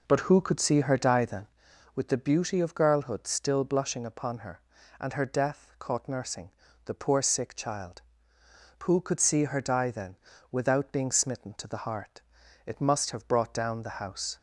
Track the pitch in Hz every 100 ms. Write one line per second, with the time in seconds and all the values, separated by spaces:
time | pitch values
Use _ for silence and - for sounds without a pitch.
0 | - 139 - 190 - 156 - 147 135 135
1 | 131 123 117 95 104 _ _ - _ -
2 | - 127 147 156 180 185 170 - 156 147
3 | 135 101 - - - 139 135 135 135 127
4 | 117 - 123 117 104 85 _ _ - -
5 | 135 147 131 143 139 - - _ - 120
6 | - 131 123 - 87 _ _ _ - 107
7 | - 139 131 - 123 - - 104 90 -
8 | _ _ _ _ _ - - _ - 175
9 | - 180 - 151 143 139 131 127 127 113
10 | 92 95 - - _ 127 123 135 139 139
11 | 131 - 139 120 101 107 113 107 - 110
12 | - - _ _ - _ - - 139 143
13 | - 117 _ 120 110 - 113 113 113 -
14 | 98 - - -